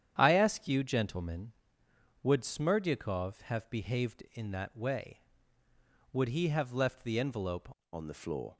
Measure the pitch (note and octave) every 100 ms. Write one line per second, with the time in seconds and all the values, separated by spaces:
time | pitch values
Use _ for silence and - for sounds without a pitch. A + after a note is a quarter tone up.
0 | _ - C3+ F3+ G#3 - - C3+ C3+ B2
1 | G2+ F#2 E2+ E2 A2+ - _ _ _ _
2 | _ _ C3 C#3 - - D#3 G#3+ F#3 C3+
3 | - F#2 F#2 - - A#2 - A2+ F#2+ B2
4 | B2 - - - G#2+ F#2 G2 A#2 B2 C3
5 | - - _ _ _ _ _ _ _ _
6 | _ B2+ B2 C#3+ E3+ D3+ C3 B2 C3 -
7 | A#2+ A2+ C#3 A#2+ F#2 F2 - - _ E2
8 | D#2 D2 E2+ C#2+ A1